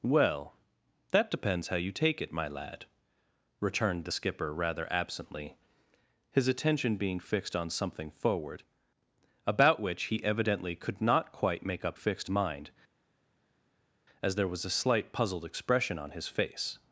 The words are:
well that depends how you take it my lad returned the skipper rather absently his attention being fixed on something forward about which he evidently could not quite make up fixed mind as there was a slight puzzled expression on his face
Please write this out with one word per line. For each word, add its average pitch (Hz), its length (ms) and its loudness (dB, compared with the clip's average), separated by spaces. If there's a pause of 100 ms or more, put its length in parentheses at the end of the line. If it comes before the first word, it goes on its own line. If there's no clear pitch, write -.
well 110 500 2 (560)
that 220 200 4
depends 92 380 0
how 92 80 -2
you 90 160 0
take 156 300 0
it 76 100 -6
my 80 160 -2
lad 71 380 -8 (720)
returned 92 460 0
the 85 60 -4
skipper 80 460 -4
rather 82 380 -2
absently 78 640 -6 (760)
his 123 160 4
attention 131 480 2
being 92 240 0
fixed - 380 -2
on 85 120 -2
something 82 420 -4
forward 82 520 -2 (840)
about 135 360 4
which 90 240 -2
he 110 180 -2
evidently 101 540 0
could - 240 -8
not 117 320 2
quite 87 320 0
make 92 200 -4
up 85 140 -4
fixed - 380 -2
mind 82 400 -2 (1500)
as 98 100 2
there 98 140 2
was 90 180 -4
a 95 60 -4
slight - 400 2
puzzled 92 340 0
expression 120 540 0
on 73 120 -8
his 82 160 -8
face - 520 -4 (120)